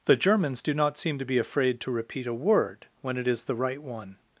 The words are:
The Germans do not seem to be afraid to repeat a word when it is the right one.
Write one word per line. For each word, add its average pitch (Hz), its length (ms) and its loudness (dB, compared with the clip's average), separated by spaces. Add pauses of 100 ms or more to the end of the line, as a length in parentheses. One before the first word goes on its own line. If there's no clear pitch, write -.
The 143 100 6
Germans 165 460 2
do 151 120 0
not 147 240 0
seem 147 220 -4
to 135 60 -4
be 127 120 0
afraid 127 440 2
to 131 100 -4
repeat 120 340 -4
a 120 80 -4
word 123 540 0 (140)
when 127 160 -4
it 123 100 0
is 120 160 0
the 127 120 -2
right 131 260 -4
one. 110 340 -10 (240)